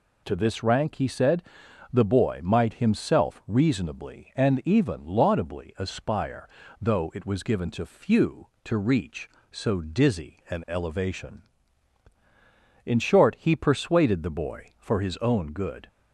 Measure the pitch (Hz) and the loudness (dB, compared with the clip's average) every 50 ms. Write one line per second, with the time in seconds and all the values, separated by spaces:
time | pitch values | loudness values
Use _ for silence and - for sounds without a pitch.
0 | _ _ _ _ _ - 104 85 107 113 - - - 110 117 135 151 156 - - | _ _ _ _ _ -6 -4 0 0 -2 -2 0 0 2 2 2 0 -2 -2 -2
1 | 135 123 - - 127 135 170 175 _ - - - - - - - - - - 123 | -4 -4 0 2 2 2 2 0 _ -14 -20 -20 -20 -20 -20 -20 -16 0 2 2
2 | 113 92 120 127 98 71 64 65 80 90 107 120 117 113 - - 123 110 104 - | 4 6 4 4 4 4 0 -4 0 2 2 4 2 2 0 0 2 2 2 0
3 | - - 160 147 87 64 - - _ - 98 127 156 165 127 95 90 80 69 65 | 0 0 2 2 2 0 -4 -14 _ 0 2 2 4 4 2 0 -4 -6 -6 -10
4 | 73 67 - - - _ _ - 131 139 135 127 - 156 196 233 185 113 78 64 | -14 -14 -16 -18 -20 _ _ 2 2 4 2 2 2 2 2 2 2 0 -4 -8
5 | 69 80 92 110 139 190 214 170 80 69 73 67 62 - _ - 98 - - - | -8 -4 0 2 2 2 2 0 -2 -6 -10 -14 -14 -18 _ -8 -8 -8 -8 -10
6 | _ - 110 98 82 67 60 - - _ - - - - - _ - 117 110 92 | _ -4 -4 -2 -4 -6 -8 -14 -16 _ -20 -20 -20 -20 -16 _ 0 0 0 0
7 | 80 82 - 101 - 95 101 90 - - 113 92 87 85 - - 82 - - _ | 0 -4 -6 -8 -6 -4 -6 -4 -2 -2 -2 -2 -2 -6 -6 -8 -10 -10 -12 _
8 | - - 220 233 147 80 - - - _ _ _ _ - 117 107 98 113 135 117 | -2 0 2 2 2 2 -2 -10 -20 _ _ _ _ -4 -2 -2 0 2 0 0
9 | - - - - - _ _ _ _ _ - - - 123 101 90 80 78 78 120 | -2 -4 -14 -18 -18 _ _ _ _ _ -18 -6 -4 -2 -2 -2 -4 -4 0 2
10 | 143 143 101 85 73 71 _ _ _ - 90 85 82 - 85 90 87 82 78 98 | 2 2 2 -2 -10 -14 _ _ _ -10 -10 -10 -8 -6 -6 -4 -4 -4 -4 -4
11 | 95 95 92 - - 69 - - _ _ _ _ _ _ _ _ _ _ _ _ | -4 -4 -6 -8 -14 -16 -18 -20 _ _ _ _ _ _ _ _ _ _ _ _
12 | _ _ _ _ _ _ _ _ _ _ _ _ _ _ _ _ _ - 123 117 | _ _ _ _ _ _ _ _ _ _ _ _ _ _ _ _ _ -2 0 0
13 | - - - 196 151 117 - _ - 165 160 - - 156 131 - - - 165 170 | 2 4 6 6 6 6 4 _ 0 0 0 2 2 0 0 0 -2 0 2 2
14 | 156 117 98 82 78 90 76 87 78 65 58 - - - _ _ _ - 117 95 | 4 2 0 -2 -2 -6 -6 -6 -8 -8 -8 -12 -18 -20 _ _ _ -4 -2 -2
15 | 101 95 85 - - 120 120 104 82 73 78 95 98 80 62 58 - _ _ _ | -2 -4 -6 -4 -2 0 0 0 -2 -6 -6 -6 -6 -6 -8 -12 -18 _ _ _
16 | _ _ | _ _